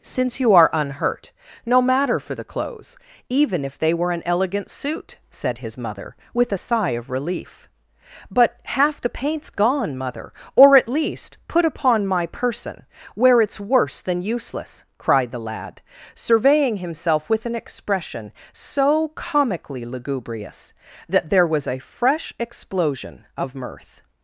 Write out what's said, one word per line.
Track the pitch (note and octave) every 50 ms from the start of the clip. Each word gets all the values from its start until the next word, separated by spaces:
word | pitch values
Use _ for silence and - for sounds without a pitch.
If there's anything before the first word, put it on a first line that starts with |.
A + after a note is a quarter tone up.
| -
"Since | - - B3+ B3+ B3+ - -
you | C4 A#3 G3
are | F3 D#3+ - -
unhurt, | D#3 D3 C#3 C#3 C#3 E3 C3 - - - - _ _ _ - - - _
no | A#3 A#3+ B3+
matter | B3 B3+ B3+ C4+ C#4+ C4 G#3 C#3+
for | - - C3+
the | B2 A2+
clothes; | - - C3 G#2 E2 B1+ - - - - - _ - - - _ _
even | B3 C#4 D4 A3+ G3 D3+ C#3
if | C#3 -
they | - D#3+ D#3+ E3+
were | E3 F3 F3
an | F3 E3+ -
elegant | E3+ F3 F3+ F#3+ F3+ F#3 G3+ -
suit," | - - - - C#4+ D#4 - - - - _ _ _
said | - - - C3 A#2+ -
his | B2+ A2+ A#2+
mother, | - A#2+ A2+ G#2 - F2 - - _ - - _
with | A#3+ A#3+ A#3
a | G3+
sigh | F3+ - - A#3+ A3+ G3 D3+
of | A#2+ A#2+ A#2+ B2+
relief. | B2+ C3 C#3 E3 F#3 D3 - - - - - _ _ _ _ _ _ _ _ - - - - -
"But | F#3+ A#3+ A#3+ - - _ _
half | - - C4 - D4+ D4 -
the | - A#3
paint's | - - B3+ D4 D#4+ D4+ - -
gone, | _ - G3+ A#3+ C#4+ D4 A#3 E3 C3
mother | B2+ C3 B2+ - G#2+ D2 - _ - - - _
or | A#3+ C4+ C#4 C#4
at | B3+ -
least | A3+ B3 D#4 D#4 F#3+ B2 - - - - - _
put | - - F4 E4
upon | D#4+ - - - C4 A#3 G#3+ G3+
my | G3 F#3+ F3+ E3+
person | E3 - - - B3 A3+ - - A#2 - - - _ _ - - - -
where | G3+ B3 B3+ B3 A#3+
it's | A3 G3+ - -
worse | G3+ G3+ B3+ B3 D3+ C#3 - -
than | - - F3+ F3
useless," | F3+ G#3 A#3 A#3+ - - - A2 - - - - - _ _
cried | _ - - D3 C3+ B2+ A#2
the | B2 A#2+
lad, | A2+ A2 A2 G2 F#2+ F#2+ - - _ _ - - - - _
surveying | - - - A#3 A3 G#3 C4+ D4 D4+ D4 B3+ A3
himself | F#3 F3 E3+ D#3+ - - F3 D#3+ D3+ -
with | - A3 A3 -
an | A#3 A#3
expression | A3+ _ - - - _ - G3+ F#3 - - - A#2+ G#2+ G#2 - - - - _
so | - - - - C#4+ C4+ C#4 D4+ D#4 D#4+ D#4
comically | _ - - - - D4 C#4+ B3 G3 D#3 - - C#3 B2+ A#2
lugubrious | A#2+ B2 B2+ B2 - C#3 C3 A2 - A#2 A2 G2+ - - - - - _ _ _ - - - - -
that | E3+ F#3 - D3+
there | G3+ F#3+ F3
was | D#3+ D#3+ D3 C3+
a | C#3 B2+
fresh | C3 - - - - A#3 B3+ D4 D#4 - - - -
explosion | A#3+ - - - - _ F#3+ F#3 E3+ D3+ C#3 - - F2 D2 B1+ - _ _
of | - D#3+ C3 B2+
mirth. | C3+ B2+ G#2+ D2 C#2+ - - - - _ _ _ _